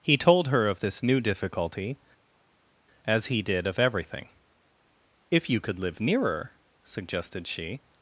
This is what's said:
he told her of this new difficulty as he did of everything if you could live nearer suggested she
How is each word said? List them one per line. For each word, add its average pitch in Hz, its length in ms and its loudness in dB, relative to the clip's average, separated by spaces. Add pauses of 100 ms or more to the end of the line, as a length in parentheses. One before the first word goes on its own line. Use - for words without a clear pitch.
he 147 160 4
told 175 300 6
her 123 200 4
of 98 120 0
this - 240 -4
new 127 180 4
difficulty 95 760 -4 (1040)
as 110 220 0
he 113 160 0
did 92 240 0
of 95 120 -2
everything 113 500 -2 (1000)
if 165 180 2
you 117 120 2
could 90 180 -6
live 90 240 -4
nearer 127 520 -2 (300)
suggested 90 640 -8
she 87 360 -10 (180)